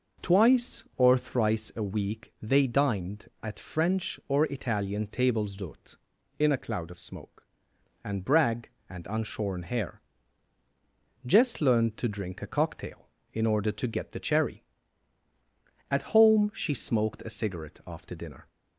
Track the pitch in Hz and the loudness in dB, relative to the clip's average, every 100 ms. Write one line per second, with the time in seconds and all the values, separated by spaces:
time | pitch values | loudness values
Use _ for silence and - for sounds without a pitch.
0 | _ _ - 185 233 254 - - - - | _ _ 4 6 6 4 2 -6 -10 4
1 | 127 127 - 123 107 110 - - 104 104 | 6 6 2 0 2 2 -2 -4 -2 0
2 | 101 110 - _ 110 135 135 135 143 101 | -2 -4 -10 _ 0 2 2 2 2 0
3 | 87 101 - _ 107 - - - 170 190 | -4 -8 -14 _ -8 -8 -6 0 0 0
4 | - - _ 139 156 143 - 104 101 104 | -4 -10 _ 0 0 -2 -2 -2 0 -2
5 | 104 - 127 113 101 98 87 - - - | -4 0 0 2 -4 -6 -8 -10 -20 -20
6 | _ _ _ _ 151 139 - 101 82 90 | _ _ _ _ 0 0 -2 -6 -6 -12
7 | - 87 - _ _ _ _ _ _ _ | -10 -10 -12 _ _ _ _ _ _ _
8 | 104 98 95 156 127 117 - _ _ 90 | -6 -4 2 2 2 -2 -8 _ _ -10
9 | - 110 107 - 101 90 87 120 95 - | -4 -4 -4 -4 -4 -4 -4 -4 -4 -8
10 | _ _ _ _ _ _ _ _ _ _ | _ _ _ _ _ _ _ _ _ _
11 | _ _ 123 190 262 - 139 117 117 - | _ _ 2 4 4 2 2 4 2 0
12 | 120 101 92 92 104 - 160 - 85 - | -4 -4 -6 -6 -6 -2 -2 -4 -12 -12
13 | _ _ _ 113 110 107 104 - 123 - | _ _ _ -2 0 2 0 -2 -4 -4
14 | - - - 151 131 - _ _ _ _ | -6 -8 -2 0 0 -6 _ _ _ _
15 | _ _ _ _ _ _ _ _ _ 139 | _ _ _ _ _ _ _ _ _ -4
16 | - 220 220 220 208 - - - - 110 | 2 6 6 6 2 -2 -4 -2 0 0
17 | 107 - - - 107 90 78 - - 85 | 0 -4 -10 -4 -4 -4 -10 -12 -10 -10
18 | - 82 82 65 - _ _ | -10 -8 -8 -10 -20 _ _